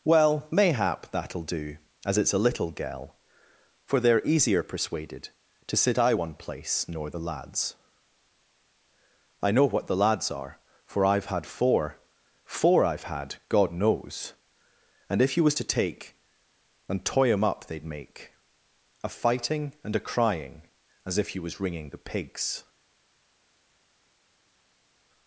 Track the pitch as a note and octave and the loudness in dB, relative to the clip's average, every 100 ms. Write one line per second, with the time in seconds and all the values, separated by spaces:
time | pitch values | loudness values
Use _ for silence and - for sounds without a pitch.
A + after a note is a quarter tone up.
0 | D#3+ D#3+ D#3 D3+ - E3 G3 A#2+ F#2+ - | 6 6 6 2 0 2 4 4 0 0
1 | - F2+ D#2+ F2 D#2+ E2+ D2+ D2 _ _ | -6 -6 -4 -6 -4 -4 -6 -10 _ _
2 | G2+ G2+ - G2 A#2 - F2 D#2 C#2+ C2+ | 0 0 2 2 2 2 -4 -4 -8 -8
3 | C#2 _ _ _ _ _ _ _ _ C3 | -12 _ _ _ _ _ _ _ _ 2
4 | A#2+ A2+ A#2+ D#3+ B2+ F#2 E2 F#2 - D#2 | 4 4 4 2 4 2 0 -6 -4 -6
5 | D#2 C#2 - _ _ _ - A2 - A#2+ | -6 -12 -14 _ _ _ -6 0 2 2
6 | B2 A2 E2 D#2 - C#2+ D#2 - - E2 | 2 2 -2 -6 -10 -10 -6 -6 -4 -6
7 | D2+ E2 E2 D2+ D#2 - - - _ _ | -6 -6 -6 -8 -8 -8 -8 -10 _ _
8 | _ _ _ _ _ _ _ _ _ _ | _ _ _ _ _ _ _ _ _ _
9 | _ _ _ _ G2+ A2+ C#3 G2 - F#2 | _ _ _ _ 2 4 4 0 -2 2
10 | G#2 G#2+ - C#2 C2+ - _ _ _ G2+ | 2 2 -2 -6 -8 -14 _ _ _ 2
11 | F#2+ G2+ - F#2 D#2+ - B2+ G#2 D2+ - | 4 2 0 -4 -4 -2 2 2 0 -8
12 | _ _ _ _ - - E3+ F3+ F#2 D2+ | _ _ _ _ -14 0 4 4 2 -2
13 | - D2+ C#2 - _ G#2+ F#2 F2 G#2+ E2 | -6 -8 -8 -12 _ 4 4 2 2 2
14 | - - - - _ _ _ _ _ _ | -4 -12 -14 -16 _ _ _ _ _ _
15 | _ G2 C3+ - D3+ - - B2 F#2 - | _ 2 2 4 2 2 -2 0 -2 -4
16 | - _ _ _ _ _ _ _ - G2 | -20 _ _ _ _ _ _ _ -6 -4
17 | - - C3 G2+ G#2 - - D#2+ D#2+ D2+ | 0 2 2 4 2 0 -8 -10 -8 -10
18 | C2+ - - _ _ _ _ _ _ _ | -12 -18 -20 _ _ _ _ _ _ _
19 | G#2 - A#2+ B2+ - D#3 C#3+ _ A2 G#2 | -10 -2 0 0 -2 -4 -4 _ -4 -4
20 | - - A#2 E2+ C#2 C2+ - _ _ _ | -2 0 2 0 -6 -16 -20 _ _ _
21 | F#2+ F#2 G2 F#2 E2+ - F#2+ E2+ D2+ - | -2 -2 -2 -4 -6 -4 -4 -4 -10 -14
22 | - G#2 D2 - - - - _ _ _ | -8 -6 -6 -8 -8 -8 -14 _ _ _
23 | _ _ _ _ _ _ _ _ _ _ | _ _ _ _ _ _ _ _ _ _
24 | _ _ _ _ _ _ _ _ _ _ | _ _ _ _ _ _ _ _ _ _
25 | _ _ | _ _